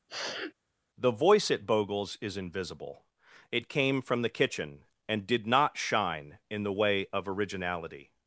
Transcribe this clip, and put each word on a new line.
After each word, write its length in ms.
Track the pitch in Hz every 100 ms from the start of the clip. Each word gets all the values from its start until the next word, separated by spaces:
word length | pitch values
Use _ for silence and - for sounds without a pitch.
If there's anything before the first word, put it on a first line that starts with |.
| _ - - - - _ _ _ _ -
The 140 | 123
Voice 380 | 107 160 208 -
at 160 | 139
Bogle's 520 | 101 107 101 101 98 -
is 160 | 110 95
invisible. 680 | 90 95 85 76 73 - _ _ _ - _
It 160 | 120 117
came 340 | 147 135 135
from 200 | - 120
the 80 | 117
kitchen, 560 | - 139 - 78 71 _ _ -
and 180 | 110 98
did 200 | 120 107
not 300 | 127 147 -
shine 600 | - 113 95 80 73 78 _
in 140 | 107
the 80 | 101
way 360 | 98 104 98 95
of 160 | 98 95
originality. 880 | 95 101 95 87 87 82 71 69 _